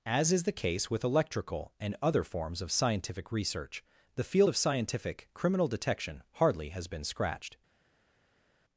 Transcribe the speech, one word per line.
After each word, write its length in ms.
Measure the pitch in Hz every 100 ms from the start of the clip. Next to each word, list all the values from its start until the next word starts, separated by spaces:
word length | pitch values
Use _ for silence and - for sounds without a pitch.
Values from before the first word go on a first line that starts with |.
| 113
As 240 | 123 160
is 120 | 180
the 160 | 175 -
case 300 | 92 87 -
with 140 | 113
electrical 680 | 123 147 151 110 - 82 78 _
and 160 | 104 -
other 220 | 151 139
forms 400 | 82 87 80 85
of 80 | 85
scientific 600 | - 127 104 - 92 -
research 520 | 113 95 90 69 - _ _ _
the 80 | -
field 280 | 120 185 196
of 100 | -
scientific 720 | 165 135 110 123 87 78 -
criminal 360 | - 175 190 156
detection 540 | 110 - - - 73 _
hardly 360 | - 165 82 73
has 180 | 92 87
been 180 | 80
scratched. 520 | 76 - 92 - - - _ _ _ _ _ _ _ _ _ _ _